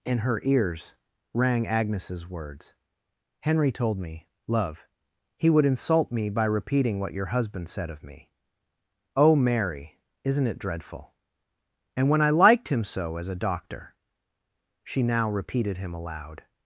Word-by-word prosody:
In 125 0 0
her 115 -1 -1
ears 110 - 0 0.4
rang 120 -1 +1
Agnes's 100 -6 -3
words: 75 -5 -11 0.7
"Henry 155 -3 +2
told 115 -5 -2
me, 80 -3 -10 0.2
love, 95 -9 -2 0.5
he 165 - +4
would 155 -2 +6
insult 145 +3 +2
me 110 -3 -2
by 110 +2 0
repeating 110 +1 0
what 100 - -5
your 95 0 -4
husband 105 -7 -3
said 85 - -4
of 75 -2 -12
me. 70 -1 -19 0.8
Oh, 155 +3 +7
Mary, 105 - -1 0.2
isn't 135 -1 +1
it 110 - -5
dreadful? 85 -1 -8 0.8
And 130 +2 +2
when 155 +1 +4
I 150 - +5
liked 210 +10 +7
him 125 -7 0
so 85 -5 -3
as 85 +2 -6
a 95 - -5
doctor!" 90 - -6 0.9
She 130 - -2
now 115 -2 +1
repeated 105 0 -3
him 90 -2 -7
aloud. 80 -2 -10
110 Hz, 150 wpm, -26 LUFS, 90-130 Hz, 0.9 s, Oh